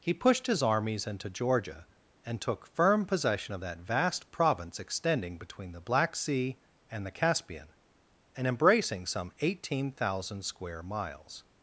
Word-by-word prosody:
He 175 0 0
pushed 255 0 +4
his 230 -7 +2
armies 110 -1 +1
into 105 -1 -7
Georgia 120 +3 -1 0.4
and 115 -3 -6
took - - -3
firm 200 +5 +4
possession 140 - 0
of 100 - -6
that 85 -2 -7
vast 170 - 0
province 145 - +1
extending 125 - -1
between 90 +1 -13
the 85 - -14
Black 135 - +2
Sea 130 -3 -1 0.3
and 110 -3 -7
the 95 - -7
Caspian, 95 - -1 0.6
and 130 -1 -2
embracing 155 - +5
some 90 0 -4
eighteen 145 -5 -1
thousand 95 -6 -3
square 85 -3 -6
miles. 95 0 -8
115 Hz, 150 wpm, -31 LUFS, -, 0.6 s, embracing